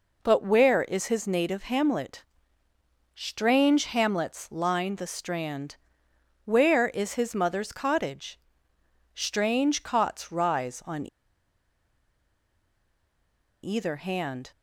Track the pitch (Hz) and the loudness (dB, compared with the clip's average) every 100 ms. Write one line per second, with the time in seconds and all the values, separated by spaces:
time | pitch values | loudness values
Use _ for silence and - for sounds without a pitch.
0 | _ _ - 220 196 220 262 202 - 190 | _ _ 2 2 4 6 6 4 0 -4
1 | - 226 202 180 170 196 - 254 294 185 | -2 -2 0 -2 0 -4 -4 0 0 0
2 | 131 - _ _ _ _ _ _ _ _ | -6 -14 _ _ _ _ _ _ _ _
3 | _ - - - 220 262 285 294 - 240 | _ -14 -14 0 4 6 6 4 2 0
4 | 220 185 156 - - 165 175 180 190 196 | 0 0 -4 -8 -12 -2 0 0 -2 -6
5 | 180 - - 175 156 143 143 - _ _ | -8 -8 -6 -4 -4 -6 -10 -14 _ _
6 | _ _ _ _ - 226 311 294 240 - | _ _ _ _ 0 4 6 4 2 -2
7 | 208 - 233 214 175 190 214 - 269 311 | -4 -2 -2 0 0 0 -6 -4 -2 0
8 | 147 139 - - _ _ _ _ _ _ | -2 -8 -16 -18 _ _ _ _ _ _
9 | _ - - 214 214 240 285 294 - 240 | _ -8 -4 0 2 2 2 0 0 0
10 | 208 - - 165 175 147 127 - - 156 | 0 -2 -8 -2 0 0 -4 -10 -8 -8
11 | - _ _ _ _ _ _ _ _ _ | -8 _ _ _ _ _ _ _ _ _
12 | _ _ _ _ _ _ _ _ _ _ | _ _ _ _ _ _ _ _ _ _
13 | _ _ _ _ _ _ - 220 185 143 | _ _ _ _ _ _ -6 -4 -4 -6
14 | 175 185 156 127 127 _ | -4 -4 -4 -6 -12 _